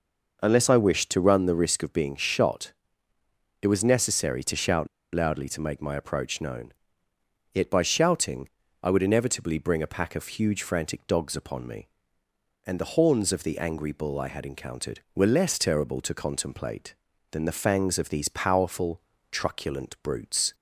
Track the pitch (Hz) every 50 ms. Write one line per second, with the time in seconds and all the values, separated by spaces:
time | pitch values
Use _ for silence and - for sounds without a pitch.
0 | _ _ _ _ _ _ _ _ - 104 113 120 - - 131 120 104 95 80 -
1 | - _ - 95 90 101 98 95 92 90 87 82 85 78 - - - 73 _ 82
2 | 76 69 69 - - - - - 117 78 - - - - _ _ _ _ _ _
3 | _ _ _ _ _ _ _ _ _ _ _ _ - 101 104 92 104 120 127 120
4 | - - - - - 73 62 64 67 - - - - - 90 82 76 - _ _
5 | _ _ - 85 82 78 78 69 69 69 - - 78 76 73 - 76 73 71 71
6 | - - - 71 64 - - - 78 69 62 60 60 60 _ _ _ _ _ _
7 | _ _ _ _ _ _ _ _ _ _ _ 95 90 _ - 92 85 - - -
8 | 160 175 175 - - - 67 64 69 _ _ _ _ _ _ _ - 92 95 98
9 | 92 98 107 117 120 127 - - - 87 80 78 - 87 85 80 78 - - -
10 | 85 - - 80 - - - - 110 107 104 - - - 95 85 80 - - -
11 | _ - 95 85 80 - - 76 _ - 71 64 62 60 55 52 50 _ _ _
12 | _ _ _ _ _ _ _ _ _ _ _ _ _ - 92 85 82 - - 160
13 | 165 165 143 113 101 90 92 82 - - 76 - - 82 80 78 76 76 73 -
14 | 78 73 69 71 67 69 - 73 65 69 67 - - 64 62 62 - 60 - -
15 | _ _ _ - 98 107 123 165 190 165 - - - 92 80 76 73 - 67 64
16 | - - - - - 76 71 - - 71 64 - - 58 53 - _ - - _
17 | _ _ _ _ _ _ - 80 80 82 - - - 107 98 98 98 92 87 90
18 | 80 - 80 76 73 - _ - - 98 92 92 92 90 - - 90 85 80 -
19 | _ _ _ _ _ _ - - - 87 - - - 78 69 69 64 - - _
20 | _ 73 67 57 - _ - - - - - _